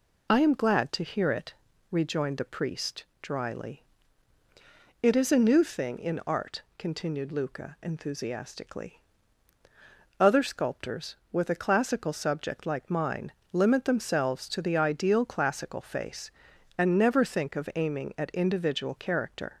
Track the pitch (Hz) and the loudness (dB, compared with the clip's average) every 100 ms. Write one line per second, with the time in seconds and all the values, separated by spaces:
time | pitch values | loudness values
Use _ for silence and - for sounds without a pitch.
0 | _ _ _ 226 311 277 220 185 123 - | _ _ _ 4 4 4 4 2 2 -4
1 | 170 - 170 120 - - _ _ _ 175 | -4 0 0 0 -4 -20 _ _ _ -2
2 | 156 165 143 135 123 - 135 90 - - | 0 0 -2 -2 -6 -4 -4 -4 -8 -10
3 | - _ - 139 120 113 117 139 _ _ | -20 _ -6 -4 -4 -6 -10 -12 _ _
4 | _ _ _ _ _ _ - - _ _ | _ _ _ _ _ _ -20 -20 _ _
5 | 233 240 262 269 220 294 320 - 127 123 | 4 4 4 4 6 6 4 -2 -6 -4
6 | 170 160 - 156 - - _ - 175 160 | -6 -4 -2 -4 -4 -14 _ -8 -6 -4
7 | 165 143 139 151 131 - - 143 - 160 | -4 -4 -4 -4 -6 -8 -14 -12 -8 -6
8 | 151 143 117 120 - - - - - _ | -6 -6 -6 -8 -10 -14 -12 -12 -12 _
9 | _ _ _ _ _ _ _ _ - - | _ _ _ _ _ _ _ _ -20 -20
10 | _ _ 196 262 262 - 131 - - 117 | _ _ 6 6 0 -4 -4 -4 -8 -8
11 | - - _ 170 175 170 - 196 247 233 | -10 -16 _ -2 -2 -2 2 2 2 -2
12 | 160 151 156 147 - - 165 143 _ 170 | -4 -4 -4 -2 -6 -6 -6 -6 _ -2
13 | 151 - - _ _ 175 208 262 262 247 | 0 -4 -8 _ _ 2 4 4 2 0
14 | - 160 131 131 - - 175 165 156 151 | 0 0 0 -2 -6 -4 0 2 2 2
15 | 185 214 240 - 139 - - - - 131 | 2 2 0 0 -2 -2 -8 -10 -8 -8
16 | - - - _ - - _ - 180 180 | -8 -12 -16 _ -20 -20 _ 0 2 4
17 | 226 269 233 185 139 147 147 - 160 143 | 4 4 2 0 -2 -4 -4 -2 -2 -2
18 | 143 - 151 - 180 190 170 139 135 135 | -6 -6 -6 0 0 2 0 -2 -6 -6
19 | - 165 117 - 55 - | -2 -2 -2 -8 -10 -10